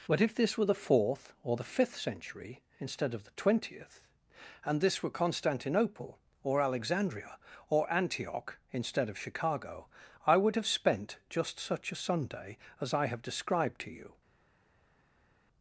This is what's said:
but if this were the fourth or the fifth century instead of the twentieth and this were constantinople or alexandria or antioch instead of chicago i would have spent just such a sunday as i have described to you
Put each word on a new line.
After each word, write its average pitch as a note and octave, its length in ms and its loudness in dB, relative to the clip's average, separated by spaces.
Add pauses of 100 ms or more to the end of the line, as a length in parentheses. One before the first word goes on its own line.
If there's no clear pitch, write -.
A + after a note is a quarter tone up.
but D#3 140 4
if A3 140 4
this A3+ 220 2
were A3 80 2
the F#3+ 100 4
fourth B2+ 580 2 (100)
or A#2+ 120 0
the A#2+ 80 -8
fifth - 320 2
century - 680 -10 (160)
instead C#3 340 -2
of G#2+ 120 -8
the - 60 -20
twentieth - 760 -2 (560)
and D3+ 160 0
this F#3+ 220 2
were D#3+ 80 -2
constantinople E3+ 1040 0 (260)
or C#3 160 2
alexandria C3+ 800 -2 (320)
or D#3 240 2
antioch - 640 -2 (140)
instead B2 380 -2
of G2+ 100 -8
chicago G#2+ 680 -4 (380)
i D#3+ 120 8
would G3+ 180 4
have A3 100 0
spent - 540 0 (100)
just - 300 -4
such - 320 -6
a - 80 -10
sunday A#2+ 580 -4 (220)
as C#3 160 -2
i D3 120 2
have A2+ 140 -6
described - 600 -2
to D#2+ 100 -10
you - 240 -16 (1500)